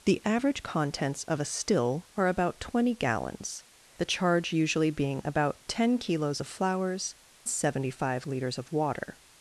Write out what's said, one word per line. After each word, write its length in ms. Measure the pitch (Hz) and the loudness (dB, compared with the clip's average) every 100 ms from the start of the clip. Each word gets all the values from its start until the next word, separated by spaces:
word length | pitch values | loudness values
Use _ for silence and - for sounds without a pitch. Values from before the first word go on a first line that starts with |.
The 160 | - 185 | 4 4
average 380 | 214 226 277 285 | 2 2 0 -2
contents 600 | - 170 147 - 139 139 | -4 -2 -2 0 -2 -2
of 140 | - 151 | -4 -2
a 60 | |
still 600 | 143 - - 180 120 143 - - | -2 -4 0 2 2 0 -6 0
are 80 | |
about 340 | 185 180 175 - | 0 2 0 -2
twenty 360 | - 240 247 | -4 0 0
gallons, 680 | 226 127 107 64 - - - - - - - | 0 0 0 -4 -8 -10 -12 -16 -20 -20 -6
the 60 | |
charge 460 | 170 - 180 175 170 | -2 2 4 4 2
usually 380 | 160 156 160 160 | 2 2 2 2
being 320 | 151 139 135 | 2 -2 -2
about 440 | 143 147 147 - - | -2 0 0 -2 -6
ten 320 | - 233 247 | 0 2 2
kilos 420 | - 165 151 143 | 0 0 0 -2
of 80 | - | -6
flowers 720 | - 190 185 185 190 - - - - - | -2 0 0 -2 -4 -8 -10 -20 -12 -6
seventy 440 | - 151 139 135 | 0 0 0 -2
five 340 | - 139 127 | -2 -2 -2
litres 320 | 143 131 127 123 | -2 -2 -2 -4
of 160 | 127 | -4
water. 460 | 151 151 - - - - - | 0 0 -2 -6 -12 -20 -20